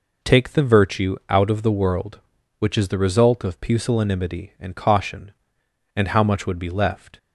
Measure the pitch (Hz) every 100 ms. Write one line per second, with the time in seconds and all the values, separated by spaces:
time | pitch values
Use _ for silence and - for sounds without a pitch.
0 | _ _ - 127 - - 131 110 98 -
1 | 95 - - 98 104 107 113 98 95 90
2 | 104 - _ _ _ _ 107 - 95 98
3 | 95 98 120 120 98 - - 117 - 113
4 | 104 92 90 90 90 _ 92 90 - 101
5 | - - 101 _ _ _ _ _ _ -
6 | 92 113 104 98 - 90 87 92 95 -
7 | - - _